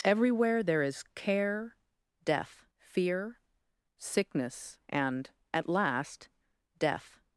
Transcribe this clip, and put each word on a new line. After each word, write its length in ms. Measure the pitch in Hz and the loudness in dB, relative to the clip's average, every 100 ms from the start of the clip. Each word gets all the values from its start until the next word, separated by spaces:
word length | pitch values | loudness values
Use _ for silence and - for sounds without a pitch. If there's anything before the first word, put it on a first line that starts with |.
Everywhere 600 | 196 208 247 233 233 233 | 4 4 4 4 2 2
there 180 | 185 156 | 2 2
is 220 | 139 139 | 0 -2
care, 720 | - - - 196 202 208 233 _ _ _ _ _ | -14 -6 -2 0 0 -4 -8 _ _ _ _ _
death, 400 | - 147 - - _ _ | -2 -2 -2 -14 _ _
fear, 640 | - - 180 180 208 240 _ _ _ _ _ _ | -4 -2 0 -2 -6 -12 _ _ _ _ _ _
sickness, 840 | - - 202 143 120 - - - - | -2 -2 0 -2 -4 -8 -16 -18 -6
and, 400 | 143 135 127 131 _ _ | -2 0 -2 -8 _ _
at 140 | 160 - | -4 0
last, 600 | 185 185 127 143 - - _ _ _ _ _ | 0 2 0 -4 -12 -20 _ _ _ _ _
death. 400 | 156 143 - - _ | 0 0 -8 -20 _